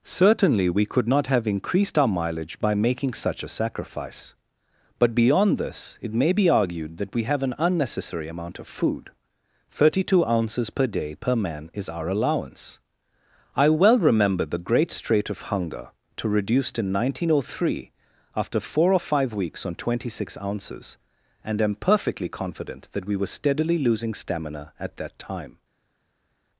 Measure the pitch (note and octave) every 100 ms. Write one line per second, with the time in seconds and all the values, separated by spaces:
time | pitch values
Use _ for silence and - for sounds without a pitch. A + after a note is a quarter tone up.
0 | - - F#3+ A#3 F#3 G#2+ F#2 F#2 G#2 -
1 | A2+ C#3 C#3 C3 A2 G2+ - - G2+ -
2 | B2+ F#2 E2+ E2 D#2+ - G#2+ G#2 A#2 B2+
3 | C#3 A#2 G2 D#2+ D2+ - A2+ - E2+ -
4 | C#2 - - _ _ _ _ _ _ _
5 | A#2 A2+ A#2 D#3+ G#3 A#2+ C#2+ - - -
6 | A2 A2 D3+ F#3 F#3 B2 F#2+ E2+ D#2 E2
7 | G2 A#2+ A2+ C#3+ C3 B2 E3+ F3+ B2+ -
8 | - E2+ D#2 E2+ E2+ - - - D#3+ D2
9 | - _ _ _ _ _ _ - D3+ F#3+
10 | F#3 F#3 A2 A#2 A2+ - A#2 - C3 F#2+
11 | D2+ D2+ - A#2+ F#2+ D2+ D#2+ G2+ F#2+ E2
12 | E2 G2+ B2+ D3+ C#2 - - - _ _
13 | _ _ _ _ _ - D3 D#3 G3 B3
14 | D#3+ A2 G2+ F#2 D#2+ F2 F2 A#2+ E3+ -
15 | - G#2+ - G2 - G2 E2+ B1 B1 _
16 | _ - A2 G#2 G2+ B2+ C3 - G2 G2
17 | B2 - E3 D3+ B2+ - E3+ D#2+ - _
18 | _ _ _ A2 G#2 A2 - - F3 F#3+
19 | - C#3+ C3+ G#2+ E2+ - F#2+ E2+ - A#2+
20 | A#2+ - G2+ - G2 G#2 - A#1+ - -
21 | _ _ _ _ - G#2+ G#2+ G#2 - G3+
22 | - - F2 - F#2 - D#2 C2+ - G#2
23 | F#2 G2 F#2+ - C#3+ C#3 D#3+ E3+ B2+ A2
24 | A2+ A2 - E2+ D#2 D2+ D2 _ F2+ -
25 | D#2 - - F#2+ C#2 A#1 _ _ _ _
26 | _ _ _ _ _